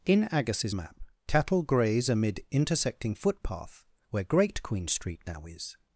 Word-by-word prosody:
In 200 Hz, +3 st, +5 dB
Aggas's 115 Hz, -8 st, 0 dB
map, 90 Hz, -5 st, -7 dB, 0.3 s
cattle 170 Hz, +5 st, +3 dB
graze 120 Hz, -2 st, +2 dB
amid 110 Hz, -2 st, 0 dB
intersecting 140 Hz, -6 st, +1 dB
footpath, 200 Hz, -, -4 dB, 0.2 s
where 100 Hz, -3 st, -2 dB
Great 195 Hz, -, +3 dB
Queen 95 Hz, -7 st, -5 dB
Street 85 Hz, +1 st, -2 dB
now 80 Hz, -2 st, -10 dB
is. 85 Hz, +1 st, -11 dB
115 Hz, 140 wpm, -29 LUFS, 95-150 Hz, 0.3 s, In